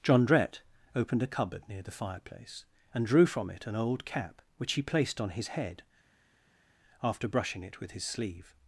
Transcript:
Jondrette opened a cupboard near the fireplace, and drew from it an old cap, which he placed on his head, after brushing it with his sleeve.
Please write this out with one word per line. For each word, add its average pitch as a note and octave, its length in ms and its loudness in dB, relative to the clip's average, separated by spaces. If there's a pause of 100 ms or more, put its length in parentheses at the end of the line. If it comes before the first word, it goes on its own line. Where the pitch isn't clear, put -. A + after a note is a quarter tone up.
Jondrette B2 580 6 (340)
opened A#2+ 260 2
a B2 60 0
cupboard - 420 -4
near F#2+ 140 -10
the G2+ 80 -12
fireplace, - 720 -10 (260)
and A#2+ 140 0
drew D3+ 220 8
from G2+ 240 -4
it F#2 160 -12
an G#2+ 80 -4
old A#2 280 0
cap, - 380 -6 (160)
which - 160 -4
he D3 80 0
placed C#3+ 400 0
on G#2 80 -2
his F#2 200 -6
head, F#2 340 -6 (1200)
after A#2 260 0
brushing G2 360 0
it F#2+ 160 -12
with F#2 120 -10
his F#2 120 -8
sleeve. F#2 500 -6 (140)